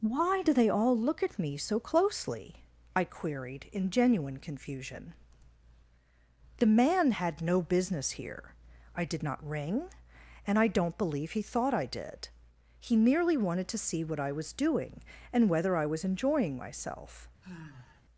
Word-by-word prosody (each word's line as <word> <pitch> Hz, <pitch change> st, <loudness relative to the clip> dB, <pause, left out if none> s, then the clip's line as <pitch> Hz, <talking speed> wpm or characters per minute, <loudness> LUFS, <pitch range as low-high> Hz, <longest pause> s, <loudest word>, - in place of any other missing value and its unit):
"Why 330 Hz, -, +1 dB
do 335 Hz, -4 st, +4 dB
they 245 Hz, -6 st, +5 dB
all 235 Hz, +4 st, +3 dB
look 295 Hz, -, -1 dB
at 380 Hz, -, -2 dB
me 150 Hz, -7 st, -3 dB
so 210 Hz, +8 st, -1 dB
closely?" 335 Hz, -, 0 dB, 0.4 s
I 185 Hz, -, +4 dB
queried, 140 Hz, -6 st, -8 dB
in 190 Hz, -2 st, -2 dB
genuine 190 Hz, -, +3 dB
confusion. 135 Hz, -3 st, -10 dB, 1.4 s
"The 240 Hz, -, +3 dB
man 260 Hz, +8 st, +6 dB
had 175 Hz, -7 st, -1 dB
no 175 Hz, +3 st, +2 dB
business 180 Hz, -4 st, 0 dB
here. -, -, -11 dB, 0.4 s
I 175 Hz, -, -2 dB
did 165 Hz, -2 st, -4 dB
not 150 Hz, +2 st, -5 dB
ring, 155 Hz, -, -4 dB, 0.6 s
and 200 Hz, +1 st, +2 dB
I 225 Hz, +1 st, +6 dB
don't 175 Hz, -6 st, 0 dB
believe 160 Hz, -6 st, -3 dB
he 215 Hz, -1 st, -2 dB
thought 245 Hz, +4 st, 0 dB
I 190 Hz, -, 0 dB
did. 120 Hz, -, -10 dB, 0.5 s
He 235 Hz, -, 0 dB
merely 300 Hz, +9 st, +5 dB
wanted 185 Hz, -5 st, -1 dB
to 225 Hz, -, -3 dB
see 170 Hz, -5 st, -2 dB
what 155 Hz, -1 st, -5 dB
I 140 Hz, 0 st, -2 dB
was 155 Hz, +2 st, -6 dB
doing 300 Hz, +3 st, -1 dB, 0.3 s
and 235 Hz, -3 st, +5 dB
whether 175 Hz, +3 st, +2 dB
I 155 Hz, -2 st, +1 dB
was 160 Hz, +4 st, -3 dB
enjoying 190 Hz, -, 0 dB
myself. 60 Hz, -, -11 dB
190 Hz, 155 wpm, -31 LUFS, 155-245 Hz, 1.4 s, man